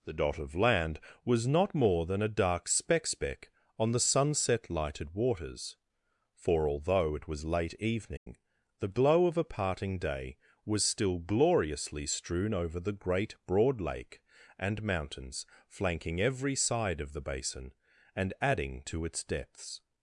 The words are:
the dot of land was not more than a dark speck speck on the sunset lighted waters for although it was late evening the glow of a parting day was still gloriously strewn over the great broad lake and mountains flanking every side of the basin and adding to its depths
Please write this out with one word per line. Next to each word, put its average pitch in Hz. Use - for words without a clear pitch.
the 80
dot 76
of 71
land 87
was 117
not 170
more 92
than 98
a 107
dark 90
speck -
speck -
on 113
the 120
sunset 139
lighted 78
waters 90
for 80
although 76
it -
was 76
late 85
evening 104
the 107
glow 147
of 160
a 165
parting 95
day 67
was 104
still 92
gloriously 85
strewn 95
over 85
the 95
great 95
broad 110
lake 65
and 104
mountains 73
flanking 85
every 131
side 107
of 71
the 73
basin 65
and 95
adding 73
to 80
its -
depths -